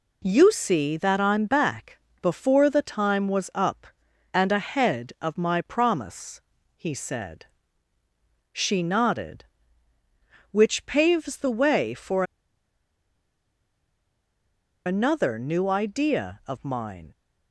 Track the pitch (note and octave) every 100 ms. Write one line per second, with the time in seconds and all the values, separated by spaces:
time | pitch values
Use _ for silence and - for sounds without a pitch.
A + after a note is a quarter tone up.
0 | _ _ F#3+ G#3+ F#4+ - - E3+ C#3+ D#3
1 | G3 G3 G3+ G#3+ G#3+ C#4+ G#3+ A2+ - -
2 | _ _ F3+ - C4 C4+ C#4+ D4 - -
3 | G3+ G3+ G3 G3 F#3 - F#3 - - _
4 | _ _ _ F3+ F#3+ G3+ - C#4 A#3 A#2+
5 | B2 - D#3+ D#3 F3 F3 - - A#3+ E3+
6 | F#2+ - - - _ _ _ _ B2 B2
7 | - B2+ F#2+ D#2 - _ _ _ _ _
8 | _ _ _ _ _ - - G3 E3+ G3+
9 | A#3+ C#3+ D#2+ - - _ _ _ _ _
10 | _ _ _ - _ G#3 G#3+ - - C#4
11 | D#4+ F4 D4+ - C4+ A3+ C#4+ A3+ A2+ B2
12 | - F#3+ F#3 _ _ _ _ _ _ _
13 | _ _ _ _ _ _ _ _ _ _
14 | _ _ _ _ _ _ _ _ F3+ F#3+
15 | B3+ D#4+ C#3+ A2 C3 E3+ F#3+ F#3+ G#3+ A#3
16 | D4+ A3 F#2+ G2+ - C3 C#3+ B2 A2 F2+
17 | E2 _ _ _ _